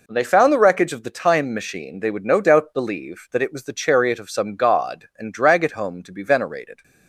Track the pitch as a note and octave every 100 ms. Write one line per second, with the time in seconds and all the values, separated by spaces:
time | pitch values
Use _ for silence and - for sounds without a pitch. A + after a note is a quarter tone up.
0 | _ A2+ B2 F#3+ C4+ C#4 G3+ F3+ F3 C3
1 | A2+ - F3 E3 C3+ G#2+ - F2+ C#2 F#2
2 | A2 G#2 G2+ F3+ G3 D3+ D3+ C#3 A#2+ F#2
3 | C2+ F2+ - B2 C3+ C#3+ - B2 - C3+
4 | B2 A#2 G2+ - G#2+ G2 B2 F#2 B1 D2
5 | - _ A2 G#2 C#3 E3+ D#3 - G2+ F2
6 | F2+ F#2 G2 C3+ F#2 C#2+ - - _ _